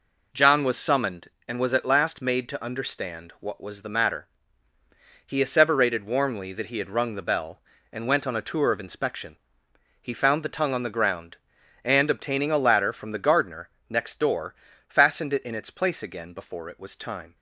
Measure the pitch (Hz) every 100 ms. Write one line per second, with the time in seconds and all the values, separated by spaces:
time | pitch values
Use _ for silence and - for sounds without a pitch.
0 | _ _ _ - 139 147 135 120 - 139
1 | 104 90 - _ - 120 123 127 127 139
2 | 147 - 127 127 123 139 120 127 - -
3 | 95 82 85 - 101 - 101 101 104 110
4 | 110 80 - _ _ _ _ _ _ _
5 | _ - _ 135 131 160 156 143 123 113
6 | 101 127 139 110 95 95 95 117 92 107
7 | 120 101 87 95 80 - _ _ _ 113
8 | 117 139 135 113 - 160 135 101 95 -
9 | 131 - 82 78 _ _ _ _ _ _
10 | - 120 135 151 147 - 147 127 120 110
11 | 104 87 82 - _ _ _ _ 120 139
12 | 147 135 - 139 147 151 127 107 101 -
13 | 110 104 135 170 104 80 87 _ _ 113
14 | - - 151 90 80 _ _ _ _ -
15 | 143 - 151 135 123 113 - - 180 -
16 | 101 90 85 87 - 87 82 - 95 -
17 | - 98 82 _